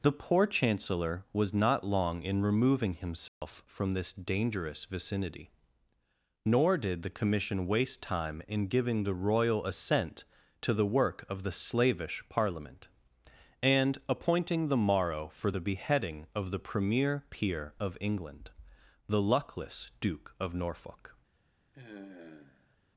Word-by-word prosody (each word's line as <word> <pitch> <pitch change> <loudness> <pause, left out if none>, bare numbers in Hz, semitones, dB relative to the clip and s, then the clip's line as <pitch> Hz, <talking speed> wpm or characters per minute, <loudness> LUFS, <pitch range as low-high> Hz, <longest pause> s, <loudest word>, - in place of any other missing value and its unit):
The 145 - +7
poor 175 +7 +3
Chancellor 95 - 0
was 105 -1 0
not 105 -1 +4
long 90 -4 0
in 100 +1 0
removing 110 0 +3
himself 85 -1 -6
from 100 -2 -3
this 95 -2 0
dangerous 95 -4 -2
vicinity; 95 -1 -4 0.9
nor 145 +12 +5
did 95 - -3
the 95 -1 -7
commission 100 -3 0
waste 115 +6 +1
time 80 -2 -4
in 105 -1 -1
giving 120 +1 +1
the 100 -1 -1
royal 105 +4 +2
assent - - +1 0.4
to 120 - +1
the 105 -1 +2
work 130 +6 +1
of 95 -1 -6
the 100 - -2
slavish 120 -2 +1
Parliament, 90 -9 -3 0.7
and 135 +1 +5
appointing 170 -2 +1
the 130 -6 +3
morrow 85 -6 +1
for 100 +5 -2
the 95 -1 -2
beheading 95 - -1
of 100 -3 -4
the 100 - -2
premier 135 +8 0
peer 80 -8 -4
of 95 -3 -4
England, 85 -9 -5 0.6
the 105 0 +2
luckless 100 - -1
Duke - - -4
of 95 -2 -4
Norfolk. 85 -1 -8
100 Hz, 130 wpm, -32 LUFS, 90-115 Hz, 0.9 s, The